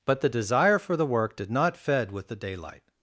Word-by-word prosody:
But 135 0 +1
the 145 - +3
desire 125 - +3
for 180 -3 -3
the 160 - +2
work 115 -5 -1
did 100 +2 -9
not 170 +7 +1
fed 135 - -1
with 100 -1 -10
the 115 - -8
daylight. 95 -6 -11
125 Hz, 240 wpm, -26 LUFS, 100-155 Hz, -, the